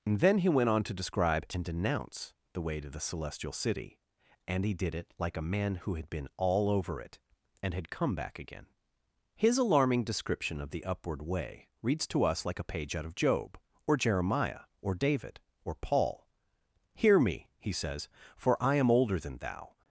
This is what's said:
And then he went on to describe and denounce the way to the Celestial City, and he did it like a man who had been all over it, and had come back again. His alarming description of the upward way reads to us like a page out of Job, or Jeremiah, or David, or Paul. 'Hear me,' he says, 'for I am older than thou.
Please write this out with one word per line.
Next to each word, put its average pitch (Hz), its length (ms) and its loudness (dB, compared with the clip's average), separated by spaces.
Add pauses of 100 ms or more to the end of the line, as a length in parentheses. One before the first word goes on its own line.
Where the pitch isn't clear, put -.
And 104 140 2
then 196 200 6
he 180 100 4
went 127 200 4
on 110 140 4
to 101 120 -4
describe 85 580 0
and 87 100 -2
denounce 87 720 -4 (200)
the 90 80 -4
way 78 200 -4
to 73 80 -12
the 71 100 -10
Celestial 76 540 -6
City, 82 460 -6 (480)
and 92 180 0
he 107 80 0
did 85 220 -2
it 85 240 -8
like 87 180 -2
a 82 60 -4
man 101 320 0
who 90 180 -4
had 78 160 -6
been 73 180 -6 (100)
all 95 320 2
over 90 300 0
it, - 200 -16 (420)
and 92 140 -4
had 90 160 -6
come 143 240 -2
back - 240 -8
again. - 260 -14 (680)
His 240 240 2
alarming 135 440 4
description - 560 -4
of 73 120 -6
the 82 120 -8
upward 87 380 -4
way 76 460 -6 (160)
reads 143 240 -2
to 139 160 2
us 80 220 2
like 90 140 -4
a 90 40 -8
page 76 320 -6
out 78 100 -4
of 82 100 -10
Job, 107 440 0 (280)
or 151 80 4
Jeremiah, 107 680 0 (200)
or 98 140 0
David, 139 440 -2 (240)
or 82 120 -4
Paul. - 520 -2 (680)
'Hear 202 260 6
me,' 92 380 0
he - 140 -4
says, 73 380 -6 (260)
'for - 260 2
I 135 140 2
am 135 140 4
older 117 300 4
than 71 180 -8
thou. - 380 -12 (140)